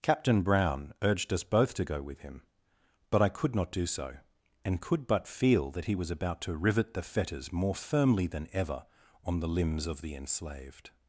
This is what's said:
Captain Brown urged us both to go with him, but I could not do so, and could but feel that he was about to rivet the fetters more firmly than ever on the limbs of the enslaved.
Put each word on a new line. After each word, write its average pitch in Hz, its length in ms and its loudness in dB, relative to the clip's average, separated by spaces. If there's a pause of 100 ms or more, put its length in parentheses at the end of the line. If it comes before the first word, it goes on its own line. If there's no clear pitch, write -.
Captain 127 400 4
Brown 85 520 4 (100)
urged 101 280 2
us 92 120 0
both 117 320 2
to 92 100 -2
go 73 160 -4
with 69 180 -10
him, 69 220 -14 (680)
but 104 100 4
I 101 80 6
could 131 240 -2
not 95 180 -2
do 90 140 -2
so, 67 320 -8 (480)
and 92 160 -2
could 156 240 -2
but 104 220 0
feel 107 440 2
that 85 140 -6
he 101 120 -2
was 87 140 -4
about 87 320 -4
to 87 140 -6
rivet 104 380 2
the 92 80 -4
fetters 76 500 -4
more 90 240 0
firmly 127 500 2
than 78 280 -6
ever 76 320 -4 (400)
on 87 160 0
the 82 60 -2
limbs 80 400 0
of 76 120 -6
the 76 160 -10
enslaved. 69 760 -10 (160)